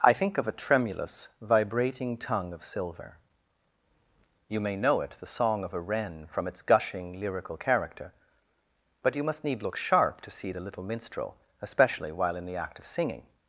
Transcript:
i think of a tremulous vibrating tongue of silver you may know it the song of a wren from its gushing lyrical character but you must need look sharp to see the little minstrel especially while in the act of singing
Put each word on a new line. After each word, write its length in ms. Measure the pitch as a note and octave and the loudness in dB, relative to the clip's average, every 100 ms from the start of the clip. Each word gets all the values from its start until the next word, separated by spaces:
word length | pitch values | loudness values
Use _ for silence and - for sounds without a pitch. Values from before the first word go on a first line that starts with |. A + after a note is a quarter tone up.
i 100 | B2+ | 8
think 260 | A#2+ G3 G3 | 6 2 0
of 80 | A2+ | -2
a 40 | |
tremulous 760 | - - C3+ A2+ E2+ E2 - - _ | -6 2 4 4 -4 -6 -8 -12 _
vibrating 720 | G#2+ A2 G#2 A#2 B2+ - B2+ A#2 | 4 4 4 0 0 -2 -4 -4
tongue 360 | - A2 F2+ | -2 -2 -2
of 120 | E2+ | -8
silver 520 | - G#2 F2+ E2 - - _ _ _ _ _ _ _ _ _ _ _ _ _ | -8 -6 -6 -8 -16 -18 _ _ _ _ _ _ _ _ _ _ _ _ _
you 100 | G#2+ | -2
may 160 | G#2 | 0
know 260 | G2 B2+ B2 | 2 2 2
it 140 | C#2+ - | -2 -10
the 80 | - | -12
song 360 | - A2+ G#2+ | 0 2 2
of 120 | F2+ | -2
a 40 | F2+ | -4
wren 460 | F2 G#2+ G2+ D#2+ D#2 | -2 -2 -2 -8 -6
from 200 | - F2+ | -4 -4
its 160 | - | -6
gushing 560 | - A2 - F#2+ F2+ F2+ | 6 6 6 -8 -8 -6
lyrical 360 | G2+ F#2 - | -4 -4 -8
character 560 | E2 - B2 E2 - - _ _ _ _ _ _ _ _ _ | -6 2 2 2 -10 -16 _ _ _ _ _ _ _ _ _
but 120 | C3 | 0
you 80 | C#3 | 0
must 200 | D3+ D3+ | -4 -2
need 180 | D3+ A#2 | -4 -2
look 160 | G2+ - | -4 -6
sharp 420 | - F#3 F2+ - | 2 4 4 0
to 100 | - | -12
see 200 | - F#2+ | -8 -6
the 120 | F2+ | -6
little 220 | F#2+ - | -8 -8
minstrel 520 | F#2+ A#2 - - G#1 - _ _ | -6 -6 -6 -6 -6 -8 _ _
especially 520 | G#2+ - C3 - D#2 | -4 6 6 6 -6
while 240 | E2 F2+ F2 | 0 0 0
in 80 | F2+ | -4
the 100 | F2+ | -6
act 240 | D#2+ - | -6 -8
of 60 | - | -8
singing 380 | - D#3 C2+ - _ | -2 -2 -4 -14 _